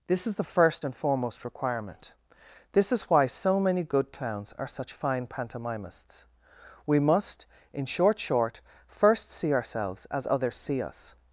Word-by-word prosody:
This 185 +4 +3
is 215 - -3
the 205 - -2
first 165 -3 +3
and 135 -4 -5
foremost 130 -6 -2
requirement. 120 - -7 0.6
This 200 +2 +5
is 245 -4 +1
why 150 -6 +6
so 190 +9 +2
many 185 -2 +1
good 135 -3 -1
clowns 110 -6 -7
are - - -8
such - - -6
fine 130 -2 -3
pantomimists. 120 -6 -8 0.6
We 150 0 +4
must, 160 +7 +2 0.3
in 140 -1 -5
short 195 +10 +3
short, 115 - 0 0.3
first 210 +1 +3
see 155 -4 +3
ourselves 110 -6 -1
as 140 -1 -4
others 130 -3 0
see 135 -3 +1
us. - - -4
135 Hz, 160 wpm, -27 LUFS, 120-180 Hz, 0.6 s, why